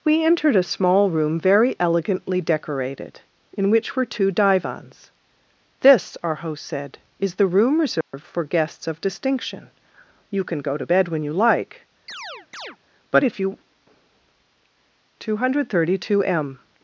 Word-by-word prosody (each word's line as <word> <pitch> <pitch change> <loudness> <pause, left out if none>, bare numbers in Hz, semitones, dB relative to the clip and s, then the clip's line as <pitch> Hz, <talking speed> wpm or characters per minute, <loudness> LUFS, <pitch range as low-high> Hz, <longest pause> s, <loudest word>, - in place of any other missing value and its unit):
We 315 0 +3
entered 320 -4 +3
a 185 - +5
small 190 +2 +2
room 160 0 0
very 205 +8 +4
elegantly 180 +2 0
decorated, 145 -5 -4 0.3
in 195 0 0
which 225 +1 +1
were 260 -1 +1
two 195 -4 -1
divans." 195 -1 -1 0.7
This," 270 -6 +6
our 165 -2 -1
host 155 -1 -8
said," 140 -1 -8 0.2
is 195 -2 -2
the 200 - +3
room 215 - +3
reserved 160 - -3
for 175 -1 -5
guests 155 +1 -2
of 160 -1 -5
distinction; 260 +9 -4 0.6
you 195 -1 -1
can 170 -3 -5
go 140 -1 -3
to - - -6
bed 180 +1 +2
when 155 -2 -3
you 145 - -5
like, 225 +7 +1 1.2
but - - +5
if 245 -6 0
you 195 +1 -3 1.6
two 215 -1 -3
hundred 255 +3 0
thirty 180 -1 0
two 200 -1 +2
M. 150 -9 -2
185 Hz, 145 wpm, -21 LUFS, 160-215 Hz, 1.6 s, This